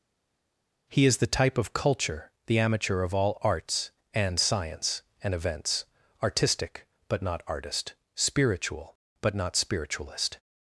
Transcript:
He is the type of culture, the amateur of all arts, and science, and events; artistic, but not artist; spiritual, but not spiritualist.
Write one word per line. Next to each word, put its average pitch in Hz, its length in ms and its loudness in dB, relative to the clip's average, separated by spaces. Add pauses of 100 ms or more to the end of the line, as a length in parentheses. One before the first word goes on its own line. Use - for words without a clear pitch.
(880)
He 139 160 6
is 127 140 6
the 113 80 4
type - 320 2
of 107 140 -2
culture, - 600 -2 (140)
the 113 120 4
amateur 110 440 2
of 90 100 -2
all 101 300 0
arts, - 480 -2 (240)
and 95 260 0
science, 82 640 -2 (200)
and 98 120 0
events; 82 500 -4 (380)
artistic, - 640 0 (220)
but 101 140 0
not 87 240 -4
artist; 80 480 -6 (200)
spiritual, 95 840 0 (240)
but 104 140 0
not 90 200 -4
spiritualist. - 840 -4 (240)